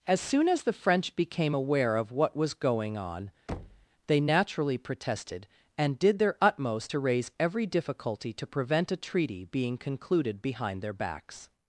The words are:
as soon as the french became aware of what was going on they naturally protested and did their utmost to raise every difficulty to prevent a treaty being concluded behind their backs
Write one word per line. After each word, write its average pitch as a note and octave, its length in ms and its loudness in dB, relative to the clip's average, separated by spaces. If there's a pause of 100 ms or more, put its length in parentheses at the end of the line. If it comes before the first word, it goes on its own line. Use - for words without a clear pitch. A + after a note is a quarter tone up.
as F#3 120 4
soon D4+ 300 4
as F4 140 2
the A3+ 100 0
french F3+ 420 2
became D#3+ 400 0
aware C3+ 440 2
of A2+ 120 -2
what C3+ 240 0
was D3+ 200 -2
going A2 420 0
on F#2+ 360 -8 (760)
they D3+ 120 4
naturally D3+ 580 2
protested G#2+ 720 -6 (300)
and C#3+ 220 0
did G3 200 4
their G#3 220 2
utmost B2 500 2
to D3+ 100 -4
raise B2 400 0
every F#3 280 0
difficulty C3 640 -4
to C3 140 -8
prevent D3+ 440 0
a F#3 60 0
treaty B2 480 -2
being B2 320 -2
concluded C3 640 -2
behind A2+ 400 -4
their G#2 140 -6
backs F2+ 560 -8 (180)